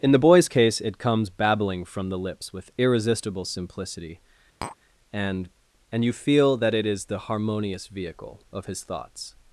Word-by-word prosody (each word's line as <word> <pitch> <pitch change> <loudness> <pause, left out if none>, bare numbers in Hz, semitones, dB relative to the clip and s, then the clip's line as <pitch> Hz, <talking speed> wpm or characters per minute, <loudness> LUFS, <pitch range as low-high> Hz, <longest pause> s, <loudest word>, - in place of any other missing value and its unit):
In 135 -1 +5
the 140 - +8
boy's 170 +4 +9
case 115 -7 +4
it 110 -4 -6
comes 110 -3 0
babbling 100 -2 0
from 95 0 -8
the 95 -1 -5
lips 95 +1 -8
with 95 0 -14
irresistible 115 -6 +1
simplicity, 90 -3 -9 0.9
and 95 -3 -4 0.4
and 115 +1 0
you 120 - +1
feel 145 -1 +4
that 115 -2 +1
it 110 -1 +1
is 100 -3 -2
the 105 - -6
harmonious 105 -2 -4
vehicle 90 -5 -12
of - - -10
his - - -7
thoughts. - - -11
105 Hz, 165 wpm, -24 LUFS, 95-115 Hz, 0.9 s, boy's